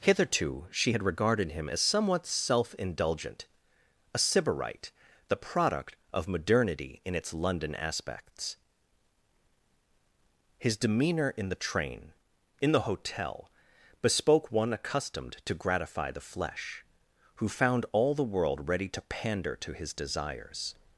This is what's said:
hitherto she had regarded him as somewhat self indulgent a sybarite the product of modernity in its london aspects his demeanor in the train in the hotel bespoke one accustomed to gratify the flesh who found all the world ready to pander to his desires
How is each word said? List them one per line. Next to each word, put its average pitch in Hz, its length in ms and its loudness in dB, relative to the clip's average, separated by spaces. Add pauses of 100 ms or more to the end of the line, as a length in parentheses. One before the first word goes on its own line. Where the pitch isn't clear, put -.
hitherto 87 680 2
she - 220 2
had 113 120 2
regarded 95 500 2
him 78 160 -4
as - 120 -2
somewhat 196 440 2
self - 520 0
indulgent 82 720 -2 (680)
a 127 40 0
sybarite 71 760 0 (360)
the - 80 2
product 131 600 -2 (160)
of 87 160 -2
modernity 87 760 0
in 90 120 -2
its - 180 -6
london 80 400 0
aspects - 840 -8 (2000)
his 110 200 0
demeanor 139 540 2
in 101 180 -4
the 90 140 -4
train 67 500 -4 (480)
in 139 100 4
the 143 160 4
hotel - 640 -4 (500)
bespoke - 520 4
one 113 200 2
accustomed - 760 -6
to 101 80 -2
gratify 82 580 -2
the - 80 -8
flesh - 640 -8 (520)
who 110 120 -2
found 123 420 2
all 131 240 4
the 143 100 0
world 78 440 0
ready 90 200 0
to - 120 -8
pander 90 560 -4
to - 160 -10
his 73 200 -8
desires 73 840 -6 (200)